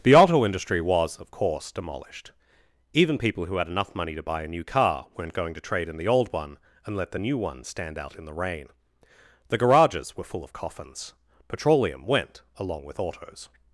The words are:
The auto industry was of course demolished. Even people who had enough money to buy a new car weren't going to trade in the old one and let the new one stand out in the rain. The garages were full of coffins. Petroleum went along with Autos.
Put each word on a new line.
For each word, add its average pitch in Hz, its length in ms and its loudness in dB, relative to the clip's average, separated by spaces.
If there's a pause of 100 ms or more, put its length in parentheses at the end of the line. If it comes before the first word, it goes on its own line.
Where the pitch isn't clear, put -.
The 127 120 10
auto 170 280 10
industry 95 380 0
was 82 380 2
of 87 100 -18
course 80 420 -4
demolished. - 600 -12 (600)
Even 156 280 2
people 104 260 0
who 90 120 -4
had 85 100 0
enough 95 260 -2
money 82 220 -4
to 78 80 -8
buy 80 180 -4
a 78 60 -8
new 85 160 -8
car 92 420 0 (100)
weren't 82 200 -10
going 85 180 -4
to 80 80 -14
trade 87 260 -4
in 80 100 -10
the 82 100 -4
old 120 260 2
one 73 240 -6 (300)
and 104 100 -6
let 90 140 -6
the 92 80 -6
new 123 200 -4
one 73 280 -6
stand 80 320 -10
out 71 180 -12
in 80 80 -16
the 78 80 -16
rain. 82 360 -6 (840)
The 117 80 0
garages 123 580 4
were - 80 -10
full 87 200 -8
of - 100 -18
coffins. - 600 -12 (360)
Petroleum 87 560 0
went 107 360 -2 (160)
along 82 280 -8
with 73 120 -12
Autos. - 520 -10 (240)